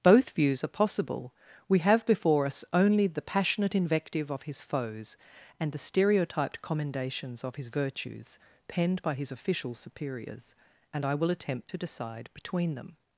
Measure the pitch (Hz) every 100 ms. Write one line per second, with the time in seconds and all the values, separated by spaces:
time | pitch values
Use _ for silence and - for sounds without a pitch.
0 | 180 226 - - 143 135 - - 208 -
1 | 131 123 127 _ - - _ 190 175 226
2 | - 208 170 151 139 - - 175 202 208
3 | 202 151 - 196 185 - 202 196 170 156
4 | - 160 143 139 - 139 - 139 117 110
5 | 107 - - - - _ 156 143 - 190
6 | 202 202 170 - 143 - - 151 147 135
7 | 131 - 131 117 131 120 120 143 139 -
8 | 120 110 110 - _ _ - - 175 185
9 | 165 135 143 123 - 180 127 117 - -
10 | 143 127 110 113 - - _ _ _ 147
11 | 139 147 165 175 - 123 - 170 170 -
12 | 113 113 117 - - 180 170 131 - -
13 | _